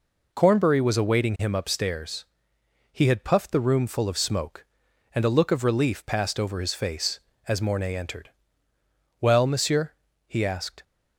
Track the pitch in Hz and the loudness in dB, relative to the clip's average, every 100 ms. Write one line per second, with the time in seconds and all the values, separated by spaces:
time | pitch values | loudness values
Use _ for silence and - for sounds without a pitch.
0 | _ _ _ - 175 208 170 143 123 113 | _ _ _ 4 4 6 4 4 2 2
1 | 107 117 117 104 107 98 - - 98 82 | 2 2 2 -2 -2 -2 -4 -4 -2 -4
2 | 80 - - _ _ _ _ _ _ - | -10 -14 -16 _ _ _ _ _ _ 0
3 | 135 123 - 196 - - 123 131 123 - | 2 2 2 0 2 0 2 2 0 -2
4 | 104 92 - 101 78 - _ _ _ _ | -2 -2 -2 -4 -4 -14 _ _ _ _
5 | _ 123 113 127 165 160 123 117 143 98 | _ -2 2 2 2 0 0 0 0 -2
6 | - 107 101 - 104 95 90 - 95 80 | -4 -4 -2 -4 -4 -4 -6 -4 -6 -4
7 | - - _ _ - 104 104 101 95 92 | -8 -8 _ _ -6 -4 -2 -2 -4 -6
8 | 87 80 - _ _ _ _ _ _ _ | -8 -12 -18 _ _ _ _ _ _ _
9 | _ _ 117 117 131 139 - 151 156 _ | _ _ 4 4 2 -2 0 -2 -2 _
10 | _ _ _ 113 101 92 - - _ _ | _ _ _ -4 -2 -4 -10 -16 _ _
11 | _ | _